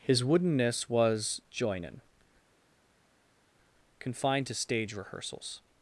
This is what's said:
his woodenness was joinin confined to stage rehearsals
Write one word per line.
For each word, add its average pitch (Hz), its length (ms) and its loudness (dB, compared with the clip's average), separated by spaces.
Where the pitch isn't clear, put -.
his 123 220 4
woodenness 139 640 2
was 113 520 2
joinin 92 480 -4
confined 135 500 0
to 120 60 -8
stage 110 400 -2
rehearsals - 680 -12